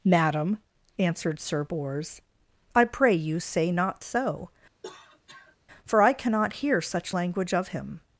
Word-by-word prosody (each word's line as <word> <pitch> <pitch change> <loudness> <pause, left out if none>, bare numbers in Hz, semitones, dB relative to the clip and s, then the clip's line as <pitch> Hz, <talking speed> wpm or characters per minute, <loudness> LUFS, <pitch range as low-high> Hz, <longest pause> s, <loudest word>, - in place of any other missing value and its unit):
"Madam," 165 0 +3 0.4
answered 170 -4 -1
Sir 150 -2 -3
Bors, 145 -1 -6 0.5
"I 240 0 +7
pray 240 0 +4
you 160 -1 -1
say 170 +1 -1
not 180 +2 -1
so, 240 +2 -3 1.3
for 215 -2 +5
I 245 - +8
cannot 220 -5 0
hear 275 -11 +1
such 175 +2 -4
language 180 +1 -2
of 185 +1 0
him." 180 - -9
175 Hz, 130 wpm, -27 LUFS, 160-215 Hz, 1.3 s, I